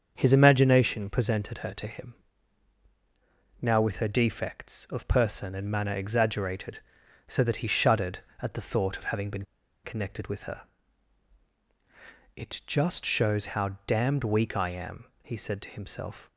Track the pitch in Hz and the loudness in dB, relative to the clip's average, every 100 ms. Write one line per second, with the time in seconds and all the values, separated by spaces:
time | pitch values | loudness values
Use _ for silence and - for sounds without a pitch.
0 | _ - 135 135 143 131 135 127 120 - | _ 0 6 8 8 8 8 6 4 -2
1 | 98 - 110 107 104 - 101 95 107 - | -4 0 0 0 -2 -8 -8 -8 -10 -10
2 | 120 - _ _ _ _ _ _ _ _ | -14 -18 _ _ _ _ _ _ _ _
3 | _ _ _ _ _ _ 120 110 110 - | _ _ _ _ _ _ 2 4 2 0
4 | 110 123 117 - - - - - - 120 | 0 2 2 0 -8 -8 -10 -8 -6 -8
5 | - 131 110 - 95 95 101 104 101 101 | 2 2 2 -2 -6 -6 -4 -2 -2 -4
6 | 98 117 110 107 95 92 - - _ _ | 0 2 2 0 -4 -6 -10 -14 _ _
7 | _ _ - - 120 110 110 - 127 110 | _ _ -4 0 2 0 -2 2 2 2
8 | 92 - - - 113 - - 113 95 - | 0 -6 -16 -10 -6 -6 -2 0 0 -4
9 | - 104 101 98 98 _ _ _ - 110 | -6 -6 -4 -6 -8 _ _ _ -10 -6
10 | 98 - - 98 - - - _ _ _ | -6 -6 -8 -8 -8 -10 -14 _ _ _
11 | _ _ _ _ _ _ _ _ _ - | _ _ _ _ _ _ _ _ _ -20
12 | - - _ - - - - 147 170 - | -20 -20 _ -14 -10 -10 -2 0 0 -2
13 | - - 107 104 - 107 101 98 - 110 | -2 0 2 2 -2 -2 -4 -4 -2 0
14 | 123 143 113 107 110 104 90 90 90 92 | 2 0 2 2 2 -2 -4 -4 -10 -12
15 | - _ - 117 - 104 - - 98 - | -18 _ -10 -6 -4 -4 -6 -10 -8 -6
16 | 95 - - | -8 -12 -20